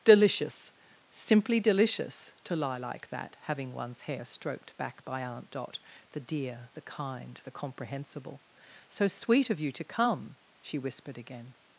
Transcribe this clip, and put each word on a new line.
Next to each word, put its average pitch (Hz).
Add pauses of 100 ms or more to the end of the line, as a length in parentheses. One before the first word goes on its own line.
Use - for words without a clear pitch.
Delicious, - (380)
simply 226
delicious, - (100)
to -
lie 135
like 123
that -
having 139
one's 123
hair 127
stroked -
back -
by 131
Aunt 123
Dot, - (300)
the 147
dear, 123
the 127
kind, 123
the 131
comprehensible. 139 (460)
So -
sweet 247
of 160
you 147
to -
come,' 151 (260)
she -
whispered 131
again. 123 (240)